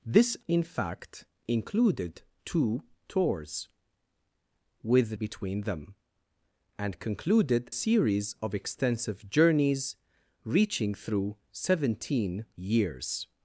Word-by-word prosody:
This 235 - +6
in 170 0 +3
fact 110 - -7 0.2
included 120 - +1 0.2
two 115 +6 0 0.2
tours, 80 - -1 1.1
with 115 -2 +3
between 105 -2 -4
them, 100 -3 -6 0.8
and 100 -4 -4
concluded 120 - +2
series 110 - +2
of 110 -2 -4
extensive 110 -2 -2
journeys 140 -1 +4 0.5
reaching 120 - +2
through 100 0 -3
seventeen 115 - 0
years. 95 - -1
110 Hz, 85 wpm, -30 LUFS, 100-140 Hz, 1.1 s, This